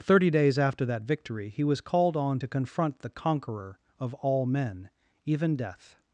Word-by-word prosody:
Thirty 190 -2 +7
days 145 -3 +5
after 135 -1 +2
that 120 -3 -3
victory 110 -7 -4
he 145 - -1
was 145 -2 +2
called 175 -2 +2
on 140 -2 0
to 135 - -6
confront 135 +4 -2
the 120 - -9
conqueror 110 - -4 0.2
of 130 -1 -5
all 135 -2 0
men, 120 -8 -2 0.4
even 155 0 +1
Death. 110 -8 -10
135 Hz, 175 wpm, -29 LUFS, 120-150 Hz, 0.4 s, Thirty